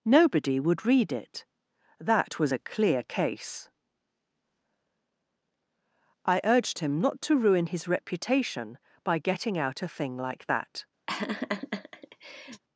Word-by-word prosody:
Nobody 225 - +6
would 170 +8 +1
read 245 0 +4
it, - - -7 0.5
that 225 -5 +1
was 150 -4 +2
a 130 - -5
clear 165 - +3
case. - - -4 2.6
I 180 0 +3
urged 240 -2 +3
him 150 +1 -1
not 270 0 +1
to 310 - +5
ruin 195 -9 +4
his 175 0 -5
reputation 180 - -1 0.3
by 170 -3 +2
getting 185 - -2
out 135 0 -2
a 180 - -4
thing 135 -5 -6
like 130 0 -7
that. - - -3
180 Hz, 115 wpm, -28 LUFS, 145-225 Hz, 2.6 s, Nobody